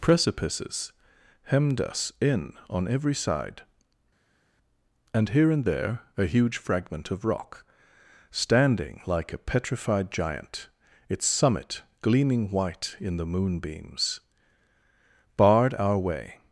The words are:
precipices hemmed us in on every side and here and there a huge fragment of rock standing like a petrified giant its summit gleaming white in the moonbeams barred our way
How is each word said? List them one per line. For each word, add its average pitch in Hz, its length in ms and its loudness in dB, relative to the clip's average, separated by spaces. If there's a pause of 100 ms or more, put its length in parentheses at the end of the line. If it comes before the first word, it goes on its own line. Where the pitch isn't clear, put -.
precipices - 920 0 (500)
hemmed 139 360 2
us - 400 -4
in 123 380 -2 (140)
on 90 160 -2
every 143 260 0
side 73 480 -4 (1500)
and 110 180 2
here 151 200 4
and 147 160 2
there 87 360 -2 (160)
a 98 80 2
huge 117 320 2
fragment 87 520 -4
of 92 140 -4
rock - 420 -4 (640)
standing 113 760 2
like 85 260 -2
a 73 60 -10
petrified 107 720 -2
giant - 580 -6 (400)
its - 160 -4
summit - 580 0 (200)
gleaming 120 480 2
white 95 500 -4
in 95 160 -4
the 82 100 -4
moonbeams 85 920 -4 (1200)
barred 110 400 6
our 101 200 0
way 76 420 -6 (100)